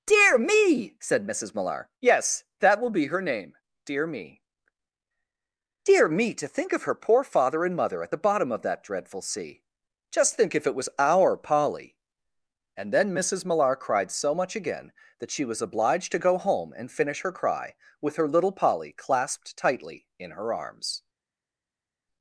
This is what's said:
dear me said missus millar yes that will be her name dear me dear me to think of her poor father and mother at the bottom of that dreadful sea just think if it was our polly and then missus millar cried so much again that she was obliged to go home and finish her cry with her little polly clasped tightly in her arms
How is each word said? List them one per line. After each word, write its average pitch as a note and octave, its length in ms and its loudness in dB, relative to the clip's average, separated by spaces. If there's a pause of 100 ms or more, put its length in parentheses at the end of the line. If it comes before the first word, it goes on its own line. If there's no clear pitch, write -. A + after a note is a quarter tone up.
dear G4+ 300 6
me F4+ 600 2
said A#2 260 0
missus G#2 280 -6
millar E2+ 360 -4 (100)
yes G3+ 440 2 (160)
that G#3 220 6
will B3 80 -2
be F3 180 0
her E3+ 140 -4
name G#2+ 320 -4 (320)
dear C#3+ 220 -4
me A#2 340 -12 (1400)
dear F4+ 240 6
me F3 280 0
to D3 120 -6
think F4+ 260 -4
of E4 100 -2
her C3 120 -2
poor A#3+ 280 2
father D#3 420 2
and F3+ 100 -2
mother G#2 280 -2
at - 80 -8
the E3 140 -6
bottom G3+ 280 0
of G#2 100 -4
that F#2 220 -4
dreadful F#2+ 380 -8
sea D#2+ 420 -10 (460)
just - 260 0
think G3 180 2
if D#3+ 120 0
it B2 100 0
was B2 220 -6
our D3 380 4
polly A#2+ 640 -2 (800)
and G#2 160 -6
then F#3+ 180 2
missus F3+ 320 -4
millar D3+ 320 2
cried G2+ 340 -2
so D3 240 -2
much F3+ 220 -4
again F2 380 -8 (240)
that - 140 -10
she D3 120 -4
was A#2 180 -4
obliged A2+ 500 -2
to F3+ 140 -2
go F3+ 120 4
home A#2 340 -2
and G#2 180 -14
finish C#3+ 300 -2
her F#3 120 -6
cry D#2+ 440 -4 (240)
with D3 160 -4
her D#3+ 120 0
little E3+ 260 2
polly F2 400 0
clasped - 640 -4
tightly E2+ 500 -2 (100)
in F2 140 -14
her G#2+ 220 -6
arms A1+ 500 -8 (1160)